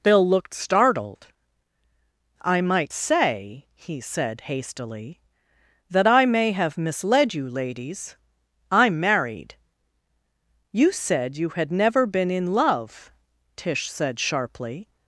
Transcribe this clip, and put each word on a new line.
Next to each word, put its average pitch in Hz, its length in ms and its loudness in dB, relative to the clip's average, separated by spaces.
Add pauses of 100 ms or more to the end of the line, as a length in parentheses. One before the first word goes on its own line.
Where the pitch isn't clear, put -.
Bill 202 240 6
looked 185 280 0
startled. 185 720 0 (1120)
"I 180 200 0
might 185 300 0
say," 131 880 -2
he 151 240 -10
said 117 480 -6
hastily, 123 720 -8 (720)
"that 190 160 4
I 254 180 6
may 226 280 2
have 180 240 0
misled 202 560 2
you, 135 160 -6
ladies. 127 640 -8 (560)
I'm 196 300 4
married." 156 540 -2 (1160)
"You 302 220 4
said 135 420 -2
you 160 140 -2
had 160 240 -4
never 226 340 2
been 185 240 0
in 180 220 -2
love," 196 580 -2 (460)
Tish - 340 -6
said 131 300 -4
sharply. 131 680 -6 (200)